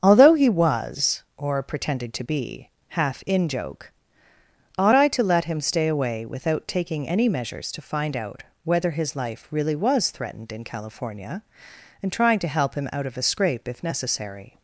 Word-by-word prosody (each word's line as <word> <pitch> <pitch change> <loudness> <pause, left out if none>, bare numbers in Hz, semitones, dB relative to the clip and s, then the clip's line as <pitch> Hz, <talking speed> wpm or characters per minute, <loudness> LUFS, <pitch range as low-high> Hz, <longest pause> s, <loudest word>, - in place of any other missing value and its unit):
Although 255 +11 +11
he 280 -5 +5
was, 165 -6 +1 0.2
or 145 -1 -2
pretended 135 -5 -4
to - - -4
be, 130 -1 -5 0.2
half 140 -6 -1
in 185 -4 +1
joke, 130 -2 -7 0.9
ought 205 +6 +6
I 280 +2 +8
to 260 -4 +1
let 175 -4 +3
him 165 -2 -3
stay 155 +2 +1
away 125 -8 -1
without 135 +7 -3
taking 160 -5 -3
any 220 +8 +2
measures 125 - -4
to 155 - -8
find 150 0 -3
out 110 -4 -8 0.2
whether 175 +1 +1
his 155 -1 -3
life 120 -5 -6
really 150 0 0
was 245 - +2
threatened 115 -2 -9
in 110 +2 -10
California, 110 - -9 0.6
and 190 - -2
trying 230 0 +3
to 170 - -2
help 145 -2 0
him 140 -2 -4
out 140 -1 -4
of 130 - -9
a 130 - -6
scrape 130 - +1
if 125 +7 -9
necessary? 105 -10 -4
150 Hz, 175 wpm, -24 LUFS, 125-175 Hz, 0.9 s, Although